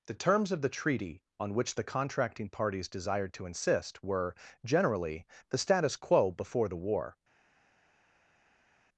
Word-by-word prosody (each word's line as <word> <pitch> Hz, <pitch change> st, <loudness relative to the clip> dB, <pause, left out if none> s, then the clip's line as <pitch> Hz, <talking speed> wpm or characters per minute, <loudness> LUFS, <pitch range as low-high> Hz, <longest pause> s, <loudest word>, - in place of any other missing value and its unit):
The -, -, -7 dB
terms 200 Hz, +2 st, +4 dB
of 180 Hz, -6 st, -1 dB
the 135 Hz, -1 st, 0 dB
treaty 110 Hz, -, -2 dB, 0.2 s
on 100 Hz, 0 st, -3 dB
which 125 Hz, +2 st, 0 dB
the 115 Hz, -, -2 dB
contracting 130 Hz, -5 st, -2 dB
parties 100 Hz, -5 st, -2 dB
desired 95 Hz, +1 st, -3 dB
to 95 Hz, -, -10 dB
insist 85 Hz, -1 st, -1 dB
were, 95 Hz, -2 st, -1 dB, 0.3 s
generally, 80 Hz, +3 st, +2 dB, 0.2 s
the -, -, -1 dB
status -, -, +4 dB
quo 95 Hz, -, +5 dB
before 110 Hz, +6 st, -1 dB
the 90 Hz, -3 st, -7 dB
war. 105 Hz, +4 st, -2 dB
100 Hz, 140 wpm, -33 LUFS, 95-125 Hz, 0.3 s, quo